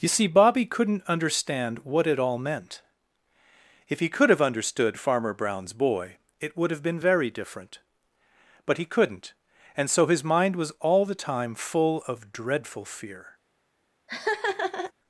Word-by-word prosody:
You 170 - +1
see, 215 +4 +4
Bobby 230 +7 +6
couldn't 210 -2 -1
understand 145 -8 -1
what 160 +4 0
it 150 -3 +2
all 125 -1 0
meant. 145 +4 -7 1.1
If 145 - -4
he 170 - +1
could 285 - +4
have - - +6
understood 115 -4 0
Farmer 120 -5 -1
Brown's 95 -3 -6
boy, 95 -8 -1 0.3
it 150 0 -8
would 170 0 -1
have 160 -3 -5
been 170 +1 -3
very 175 -9 +2
different. - - -13 0.9
But - - +1
he - - -4
couldn't, - - -1 0.4
and 140 -1 -1
so 170 -2 +5
his 170 -1 +2
mind 175 +4 +2
was 160 -3 -4
all 185 +5 +4
the 200 -1 -5
time 120 -9 -5
full 160 +4 -1
of 115 -5 -9
dreadful 130 +6 -5
fear. - - -14
155 Hz, 150 wpm, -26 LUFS, 120-170 Hz, 1.1 s, Bobby